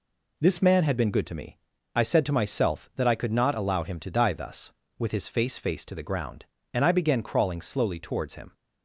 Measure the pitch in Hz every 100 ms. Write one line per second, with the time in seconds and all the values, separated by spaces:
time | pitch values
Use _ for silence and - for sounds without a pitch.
0 | _ _ _ _ 151 - 185 185 156 120
1 | 110 104 87 78 - _ _ _ _ 120
2 | 117 165 147 139 107 - 104 76 - -
3 | 120 117 113 117 131 117 98 92 80 85
4 | 92 117 113 80 60 - - _ _ _
5 | 113 107 - - 110 - 98 80 - 87
6 | 76 95 71 62 - _ _ 120 143 175
7 | 151 123 - 131 98 85 - 135 110 85
8 | - 113 76 - 53 _ _ _